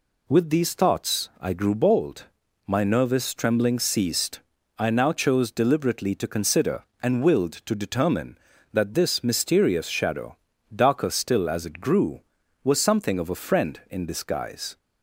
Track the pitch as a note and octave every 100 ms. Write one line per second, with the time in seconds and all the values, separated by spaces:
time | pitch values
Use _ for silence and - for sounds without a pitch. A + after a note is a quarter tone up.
0 | _ _ _ D3 E3 E3 E3+ - F3+ F2
1 | - - - _ F#2 F2+ G2+ G#2+ F3 G#3
2 | D2 - - _ _ _ - G2 G2+ A2+
3 | B2+ B2+ - - A#2 A#2 A#2+ A#2+ - -
4 | F#2 D2+ - - _ _ _ - A2 A2+
5 | C#3 - D3 C3 A#2+ - A#2 D#3 C3+ -
6 | G2 G2 A2+ A2 G2+ E3+ C#3 C2+ _ _
7 | B2 B2 D3+ C3+ E2+ - - G#2+ G2+ A#2+
8 | C3+ G2 B1 - _ _ _ G#2+ G2+ B2+
9 | F3+ - A#2+ A#2 - F3+ E3 E2+ - -
10 | F#2 C#2+ A#1+ - _ _ _ G#2 B2+ C3+
11 | F#2 - - A#2+ E2+ E2+ E2+ E2+ B2+ G3
12 | F#2 C2+ _ _ _ _ C3 C#3 - G#3+
13 | - F#2+ E2+ F2 - F#3 F2+ C#2 _ F#2+
14 | E2 D#2+ - D2 A1+ - - - _ _